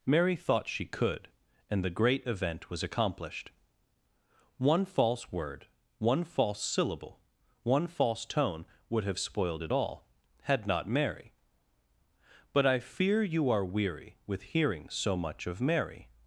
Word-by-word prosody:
Mary 175 +6 +5
thought - - +1
she - - -3
could,... - - -2 0.4
and 100 -3 0
the - - +1
great 120 +9 +3
event 95 -9 -3
was - - -4
accomplished. - - -2 1.1
One 155 +9 +4
false 120 -11 +1
word, 75 -6 -6 0.3
one 120 +9 +3
false 105 -11 0
syllable, - - -1 0.4
one 140 +8 +3
false 115 -9 0
tone 105 - 0 0.2
would 110 -2 +1
have 95 -2 -2
spoiled 85 -5 -2
it 80 - -3
all, - - -1 0.3
had 135 -7 +1
not 90 -1 +1
Mary 140 +5 -1 1.2
but 140 - +6
I 130 -1 +5
fear 195 - +1
you 160 - +2
are 100 -3 +3
weary 95 -4 -3
with 100 -1 -4
hearing 100 - 0
so 95 - 0
much 80 -3 -5
of 90 +5 -5
Mary. 155 - 0
115 Hz, 145 wpm, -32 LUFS, 95-145 Hz, 1.2 s, but